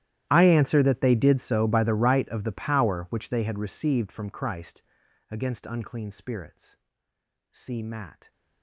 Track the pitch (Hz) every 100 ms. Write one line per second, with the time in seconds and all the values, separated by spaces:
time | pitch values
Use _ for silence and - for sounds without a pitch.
0 | _ _ _ 151 180 160 139 151 135 131
1 | 131 120 139 135 - 110 110 113 113 107
2 | 120 135 - 110 104 - - 143 113 87
3 | 87 117 - 120 110 104 104 - 151 131
4 | 101 - 104 - 127 87 82 - _ _
5 | _ _ _ 110 127 120 - 117 110 120
6 | 107 - - 110 78 - - _ _ _
7 | _ _ _ _ _ - - 120 110 113
8 | 90 _ - _ _ _